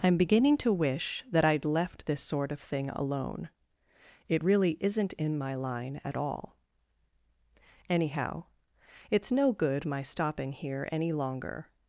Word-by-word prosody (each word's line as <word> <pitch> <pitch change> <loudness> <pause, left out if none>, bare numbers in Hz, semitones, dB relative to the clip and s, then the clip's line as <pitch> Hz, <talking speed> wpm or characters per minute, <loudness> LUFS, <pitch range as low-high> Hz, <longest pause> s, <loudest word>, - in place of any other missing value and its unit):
I'm 180 -1 +6
beginning 225 +11 +6
to 235 -5 +2
wish 150 - 0
that 160 -4 +4
I'd 155 -1 +4
left 165 +4 -1
this 150 -2 -1
sort 140 -1 -1
of 145 - -6
thing 135 -1 -4
alone; 140 -1 -4 0.8
it 160 0 +2
really 185 -2 +4
isn't 200 -1 0
in 155 -1 -2
my 135 -1 -4
line 130 +1 -5
at 140 - -5
all. 145 0 -4 1.3
Anyhow, 165 -1 -1 0.6
it's 210 -2 +1
no 270 0 +5
good 145 -6 0
my 140 -3 -2
stopping 150 -1 -3
here 140 0 -6
any 160 +1 -1
longer. 135 +2 -5
155 Hz, 145 wpm, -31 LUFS, 140-180 Hz, 1.3 s, I'm